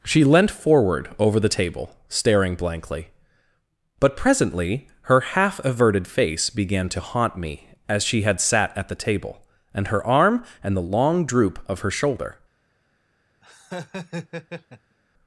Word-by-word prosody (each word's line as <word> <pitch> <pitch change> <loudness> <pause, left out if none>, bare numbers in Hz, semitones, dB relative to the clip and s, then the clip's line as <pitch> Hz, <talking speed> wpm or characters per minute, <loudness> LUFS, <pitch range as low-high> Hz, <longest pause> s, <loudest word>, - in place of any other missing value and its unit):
She 155 -1 +4
leant 170 +9 +6
forward 145 - +1
over 105 +1 +3
the 110 0 +1
table, 90 -5 -4
staring 95 -3 +1
blankly. 85 -2 -8 0.9
But 140 0 +3
presently 120 - 0 0.2
her 130 0 +5
half 195 +6 0
averted 115 -8 +2
face 80 +1 0
began 95 -2 -3
to 95 - -5
haunt 115 +3 -3
me 80 -5 -11 0.2
as 105 -1 0
she 110 -1 0
had 100 -4 +1
sat - - +2
at - - -6
the - - -8
table, - - -5 0.3
and 100 0 -4
her 105 -1 -2
arm 200 - +4 0.2
and 100 -1 -3
the 90 - -2
long 140 - 0
droop 120 - 0
of - - -6
her - - -3
shoulder. - - -3
105 Hz, 140 wpm, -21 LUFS, 95-140 Hz, 0.9 s, leant